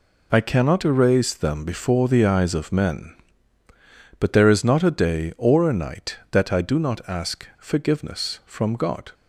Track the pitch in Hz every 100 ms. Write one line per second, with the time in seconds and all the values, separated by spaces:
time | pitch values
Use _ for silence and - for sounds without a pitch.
0 | _ _ _ 113 - 127 131 185 165 131
1 | 123 127 117 - 78 76 80 87 - 123
2 | 127 123 107 95 90 82 73 92 95 69
3 | - - _ _ _ _ _ _ _ -
4 | - - 101 104 107 104 117 143 175 151
5 | 85 80 80 - 120 156 170 107 69 -
6 | - - _ 98 - 92 87 147 151 110
7 | - 90 82 - - _ - 147 147 151
8 | - - - - _ - 107 117 - -
9 | - _